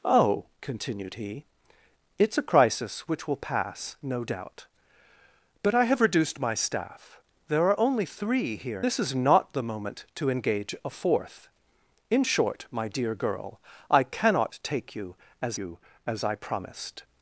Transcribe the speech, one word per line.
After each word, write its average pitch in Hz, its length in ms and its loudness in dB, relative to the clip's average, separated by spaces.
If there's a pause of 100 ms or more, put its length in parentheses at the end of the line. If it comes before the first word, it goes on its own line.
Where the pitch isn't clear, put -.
"Oh," 135 420 4 (160)
continued 104 540 -6
he, 113 300 -8 (720)
"it's 214 200 2
a 240 40 2
crisis - 640 4
which 156 200 -4
will 143 100 -2
pass, - 640 -6
no 127 220 -4
doubt, 107 420 -8 (960)
but 208 120 2
I 240 100 6
have 254 160 2
reduced 165 380 2
my 120 160 0
staff; - 640 -6 (300)
there 156 180 2
are 202 120 2
only 233 260 2
three 208 500 -4
here 110 280 -6
this 247 140 0
is 135 160 -2
not 131 380 4
the 135 100 -2
moment 107 440 -6 (100)
to 139 140 0
engage 110 440 -2 (100)
a - 60 -6
fourth. - 580 -2 (640)
In 262 140 4
short, - 460 0
my 113 180 -4
dear 113 260 -2
girl, 101 460 -4 (300)
I 135 140 6
cannot 185 580 0
take - 340 -6
you 95 200 -8 (260)
as 120 160 -4
you 90 220 -8 (280)
as 110 180 -4
I 107 120 0
promised." - 680 -8 (180)